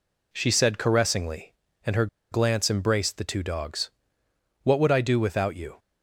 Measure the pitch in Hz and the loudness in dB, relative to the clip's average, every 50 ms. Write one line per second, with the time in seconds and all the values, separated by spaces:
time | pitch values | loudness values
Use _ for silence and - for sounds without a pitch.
0 | _ _ _ _ _ _ _ - - 127 - - 127 117 107 - - 117 113 117 | _ _ _ _ _ _ _ -2 -2 0 2 4 2 2 0 0 0 2 4 4
1 | 113 - - 101 85 82 78 - - _ _ _ _ _ _ _ _ 120 104 113 | 2 2 0 -4 -4 -6 -8 -10 -14 _ _ _ _ _ _ _ _ -2 0 0
2 | 113 104 _ _ _ _ - 113 117 117 113 110 - - 107 101 92 110 110 104 | 0 -2 _ _ _ _ 0 0 2 2 2 0 0 0 -2 0 2 0 0 0
3 | 95 - - - 101 - - 101 87 87 85 80 76 76 - - - - _ _ | 0 -4 -6 -6 -10 -6 -4 -6 -4 -4 -6 -6 -6 -8 -8 -8 -8 -8 _ _
4 | _ _ _ _ _ _ _ _ _ _ _ _ _ 131 139 139 156 147 143 131 | _ _ _ _ _ _ _ _ _ _ _ _ _ 2 4 4 4 4 4 2
5 | 123 127 123 117 110 104 - 107 98 101 82 90 82 73 - - _ _ _ _ | 2 2 0 2 0 0 0 0 -2 -2 -4 -8 -12 -12 -14 -18 _ _ _ _